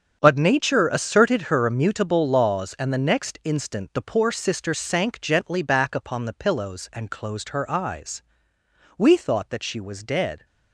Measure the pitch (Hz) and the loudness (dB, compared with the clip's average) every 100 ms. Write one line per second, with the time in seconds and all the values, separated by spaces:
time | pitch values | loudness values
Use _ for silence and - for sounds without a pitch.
0 | _ _ 151 135 165 285 - 262 165 151 | _ _ 4 6 2 2 2 2 2 0
1 | - 208 226 240 156 143 120 120 170 214 | 2 4 6 2 2 0 2 2 0 0
2 | 185 170 147 131 110 98 95 - 131 131 | 0 2 4 4 4 0 -4 -4 -2 0
3 | 139 247 - - 160 151 - 107 95 - | 0 0 -4 -8 -4 -4 -4 -8 -6 -8
4 | - 226 220 - - 170 - 156 - 170 | -2 0 0 0 -4 -2 -4 -6 -2 -2
5 | 226 - - 156 - 180 143 135 135 135 | -2 -6 0 0 0 -6 0 2 2 -4
6 | - 123 117 - 208 143 101 90 - 117 | -6 -6 -6 -2 -2 -2 -4 -10 -12 -10
7 | 107 - 107 107 - 143 131 165 165 78 | -10 -8 -8 -8 -6 -8 -4 -4 -4 -8
8 | - - _ _ _ _ _ _ _ - | -12 -16 _ _ _ _ _ _ _ 2
9 | 233 349 - 110 - 120 - 117 98 101 | 4 4 2 -2 -2 -8 -6 -8 -10 -12
10 | 110 147 131 76 _ _ _ | -4 -4 -4 -8 _ _ _